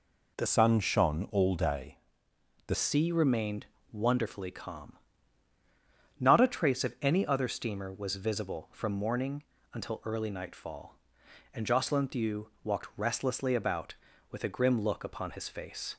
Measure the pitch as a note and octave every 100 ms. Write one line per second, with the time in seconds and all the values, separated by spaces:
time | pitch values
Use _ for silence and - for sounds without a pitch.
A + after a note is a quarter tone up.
0 | _ _ _ - A#2 - A2+ A2+ - -
1 | E2+ D#2 - G2+ F#2+ F2 E2 C#2 C#2 -
2 | _ _ _ _ _ _ - G2 - D3
3 | E3+ E3 D3 A#2 G#2+ G#2 - _ _ G#2+
4 | A2+ B2 A2+ - F#2+ - - D#2+ D2 -
5 | _ _ _ _ _ _ _ _ _ _
6 | _ _ B2+ D#3+ B3+ - D#3 B2+ B2+ -
7 | C#3+ F3+ F#3+ C3+ B2 - A#2 G2 F#2+ F#2+
8 | G2 F#2+ G#2 G#2 F#2+ E2 - - A2 G2+
9 | G#2 B2 C3+ C#3+ _ _ _ A#2 - A2
10 | A2+ A2+ A2 F#2+ F2+ - E2 D2 - -
11 | _ _ - - _ - G#2+ B2 - C#3+
12 | C3+ B2+ A2 G#2 G#2+ _ G#2+ G2+ - -
13 | A2 - C3 - C3 A#2+ G2+ E2+ - -
14 | _ _ _ A2 G#2+ - B2+ A#2+ G#2 G2+
15 | G2 - F2 - - - E2+ - -